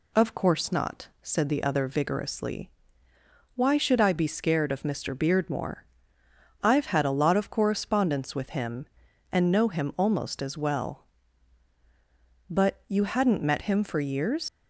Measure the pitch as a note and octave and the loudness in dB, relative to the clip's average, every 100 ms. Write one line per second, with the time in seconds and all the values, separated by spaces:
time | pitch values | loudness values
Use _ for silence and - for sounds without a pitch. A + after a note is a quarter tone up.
0 | _ - A3+ - F#3 D#3+ - E3 - - | _ 2 2 2 2 2 -2 -4 -4 -8
1 | - _ - - C#3+ D3 - C#3 C3 D3 | -20 _ -6 -2 0 0 0 -2 -2 -2
2 | C#3+ C#3 - - A#2+ - - _ _ _ | -2 -4 -6 -6 -8 -8 -12 _ _ _
3 | _ _ _ _ _ - B3+ D4 - B3 | _ _ _ _ _ -2 2 2 2 4
4 | G#3 D#3 D#3 - D#3+ D#3+ D3 C#3 D3 C#3+ | 4 2 -2 -2 0 0 0 -2 -4 -4
5 | - C3 D#3 F#3 E3 C3+ - - _ _ | -6 0 2 2 0 -6 -6 -10 _ _
6 | _ _ _ _ _ _ G#3 C#4 - D#3+ | _ _ _ _ _ _ 2 2 2 0
7 | C#3 C#3 D3+ F#3+ - - G#3+ G#3+ - G#3 | 2 2 4 2 0 0 0 0 -2 0
8 | F#3 C#3 C3 C#3+ C3 C#3+ A#2 A#2+ D3 _ | 2 0 -2 -8 -6 -4 -4 -6 -12 _
9 | _ _ _ F#3 F3 G3 A3+ E3+ C#3+ - | _ _ _ 0 2 4 2 0 -4 0
10 | G#3 F#3 - - C3+ D3 D3 C#3+ - - | 0 0 -4 -6 -8 -4 -4 -2 -4 -10
11 | _ _ _ _ _ _ _ _ _ _ | _ _ _ _ _ _ _ _ _ _
12 | _ _ _ _ _ F3 G3 - _ G3 | _ _ _ _ _ 2 2 0 _ -2
13 | G3+ B3 C4 G#3 D3 D3 - G3+ G#3 D#3+ | 0 2 2 2 2 0 0 0 0 -2
14 | C#3+ C3+ F3 D#4 - _ | -2 -2 -2 -2 -6 _